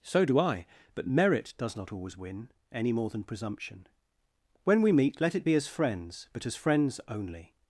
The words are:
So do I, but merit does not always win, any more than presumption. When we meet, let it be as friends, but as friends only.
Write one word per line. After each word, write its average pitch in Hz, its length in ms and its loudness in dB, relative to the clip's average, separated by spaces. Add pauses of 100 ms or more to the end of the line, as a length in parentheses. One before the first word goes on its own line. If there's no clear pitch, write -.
So 185 240 2
do 135 140 4
I, 131 260 -2 (300)
but - 120 -6
merit 143 500 2
does 117 180 -6
not 98 160 -10
always 92 260 -10
win, 95 320 -12 (220)
any 117 220 -2
more 113 160 -2
than 107 140 -8
presumption. 104 640 -10 (760)
When 214 180 6
we 214 120 6
meet, 143 280 4
let 165 140 2
it 180 100 -2
be 160 120 2
as 143 140 2
friends, 92 640 -4
but - 140 -10
as 120 100 -6
friends 147 520 0
only. 92 480 -10 (140)